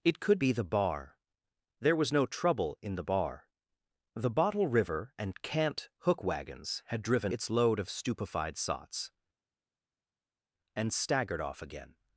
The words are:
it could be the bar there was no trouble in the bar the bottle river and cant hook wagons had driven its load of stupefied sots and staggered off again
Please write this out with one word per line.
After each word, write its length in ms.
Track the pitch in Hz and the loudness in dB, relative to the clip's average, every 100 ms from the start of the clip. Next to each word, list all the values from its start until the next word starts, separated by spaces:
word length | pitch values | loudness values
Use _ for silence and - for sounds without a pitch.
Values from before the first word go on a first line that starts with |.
it 160 | 170 160 | 2 2
could 220 | - 202 | 2 4
be 140 | 135 | 4
the 120 | 117 | 2
bar 540 | 90 104 98 73 67 _ _ _ _ _ _ _ | 2 2 2 0 -8 _ _ _ _ _ _ _
there 160 | 131 165 | 2 4
was 160 | 139 | 4
no 120 | 147 | 4
trouble 540 | 131 - 175 123 80 - | 2 2 0 2 -2 -2
in 140 | 101 | -6
the 100 | 92 | -4
bar 440 | 82 95 78 64 _ _ _ _ _ _ _ | 0 0 0 -4 _ _ _ _ _ _ _
the 160 | 113 117 | -4 0
bottle 380 | 110 190 202 175 | 2 0 2 2
river 440 | 117 95 80 110 - | 2 2 -4 -6 -8
and 240 | 101 - | -8 -8
cant 480 | - 160 156 - - _ | -4 -2 -2 -4 -14 _
hook 240 | - 170 | 0 2
wagons 580 | 90 73 69 65 76 - - | 0 -2 -6 -12 -8 -10 -6
had 160 | 117 | -6
driven 320 | 104 123 101 | 0 0 0
its 180 | 120 - | -2 -2
load 300 | 117 117 104 | 2 4 2
of 100 | 95 | -2
stupefied 680 | - - 113 101 85 80 76 | -4 -4 -4 -4 -4 -4 -4
sots 520 | - 71 - - - _ _ _ _ _ _ _ _ _ _ _ _ _ _ _ _ - | -4 -4 -6 -8 -8 _ _ _ _ _ _ _ _ _ _ _ _ _ _ _ _ -4
and 180 | 110 | -2
staggered 480 | - - 139 110 85 | 0 0 0 0 -4
off 220 | 73 67 | -4 -8
again 340 | 69 71 67 _ _ | -12 -12 -14 _ _